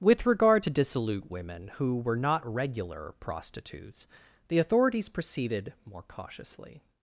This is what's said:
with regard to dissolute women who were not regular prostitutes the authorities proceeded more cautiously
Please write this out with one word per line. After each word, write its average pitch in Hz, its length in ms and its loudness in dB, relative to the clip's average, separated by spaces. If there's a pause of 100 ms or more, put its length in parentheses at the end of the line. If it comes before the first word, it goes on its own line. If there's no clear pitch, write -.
with 220 240 6
regard 220 380 6
to 190 80 -2
dissolute 117 600 0
women 87 460 -10
who 127 220 0
were 117 180 -2
not 143 320 0
regular 107 720 -6
prostitutes - 880 -10 (400)
the 165 100 2
authorities 226 520 4
proceeded 110 640 -4 (120)
more 92 180 -16
cautiously - 800 -14 (220)